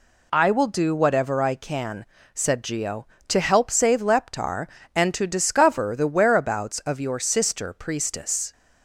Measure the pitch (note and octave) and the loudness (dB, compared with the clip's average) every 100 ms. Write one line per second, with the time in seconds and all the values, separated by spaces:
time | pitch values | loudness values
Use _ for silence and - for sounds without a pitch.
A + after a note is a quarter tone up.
0 | _ _ _ D#3 F3 A3 C4+ F#3+ D#3+ D#3 | _ _ _ 2 2 2 0 0 -2 2
1 | D3+ C3+ C3+ C3+ C3+ C3 - C#3+ A#2 G#2 | 2 2 0 0 0 -2 -6 -6 -6 -10
2 | - _ _ - - B2+ A#2 A#2 G#2 G#2+ | -14 _ _ -6 -2 -2 -2 -4 -4 -6
3 | - _ - F#3+ E3+ G3 A#3+ - A#3 A#3+ | -12 _ -2 0 4 2 4 2 2 2
4 | G#3 A#3 - - - F#2 D#3 - - E3+ | 2 0 0 -8 -6 -6 -8 -14 -6 0
5 | F3+ - F#3+ F#3 - - D#4 A3+ G#2 A#2+ | 0 0 -4 -2 0 4 4 4 -4 0
6 | D3+ D#3+ A3 A3 C3+ G#2+ G#2 - - C3+ | 0 4 4 4 0 -4 -4 -6 -6 -4
7 | C3+ B2+ - A3+ A3 - F2+ - - D#3 | -4 -4 -2 0 -2 -4 -8 -8 -8 -4
8 | - - - - - _ _ _ | -4 -6 -6 -6 -6 _ _ _